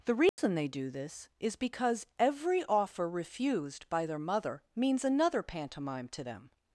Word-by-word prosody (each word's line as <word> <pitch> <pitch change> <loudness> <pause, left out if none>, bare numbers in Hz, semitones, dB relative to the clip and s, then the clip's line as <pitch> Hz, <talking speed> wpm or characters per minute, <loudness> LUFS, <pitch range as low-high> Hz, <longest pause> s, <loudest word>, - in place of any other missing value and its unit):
The 240 0 +3
reason 305 - +5
they 150 -2 +1
do 135 -1 -5
this 135 +4 -9
is 220 -1 -1
because 245 -2 0
every 295 +9 +3
offer 200 -4 +2
refused 175 - -3
by 165 -1 0
their 155 -1 -4
mother 175 -3 -2
means 260 +2 +2
another 290 +6 +4
pantomime 140 -5 -7
to 145 - -8
them. 120 -5 -10
195 Hz, 160 wpm, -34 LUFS, -, -, reason